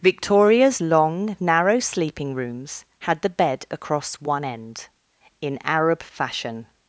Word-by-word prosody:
Victoria's 205 +7 +5
long, 165 +5 +1
narrow 175 +6 +4
sleeping 150 - -3
rooms 130 +2 -9
had 165 -3 -2
the 200 - +1
bed 180 -8 -1
across 150 -1 -5
one 145 -1 -3
end, 115 -3 -11 0.5
in 140 -2 -5
Arab 160 +1 +1
fashion. 115 -1 -7
160 Hz, 120 wpm, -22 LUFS, 140-185 Hz, 0.5 s, Victoria's